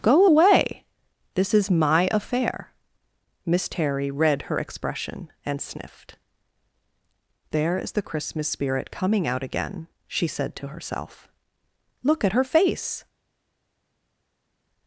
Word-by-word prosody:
"Go 295 - +7
away! 365 +1 +6 0.5
This 190 +3 +1
is 205 -2 +4
my 165 +1 +4
affair." 245 +4 -2 0.7
Miss 175 +1 +1
Terry 140 -4 -2
read 150 0 +2
her - - -3
expression - - -6
and 145 -1 -3
sniffed. - - -12 1.3
"There 160 +4 0
is - - -6
the 210 - -1
Christmas 155 -2 -4
spirit 135 -3 -2
coming 190 -3 0
out 130 +1 -2
again," 165 +5 -5 0.2
she 170 - -1
said 140 -2 -4
to 140 - -8
herself. 160 +4 -9 0.7
"Look 305 -1 +2
at 195 - +3
her 255 +4 +3
face!" 320 +8 +1
175 Hz, 115 wpm, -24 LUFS, 150-215 Hz, 1.3 s, Go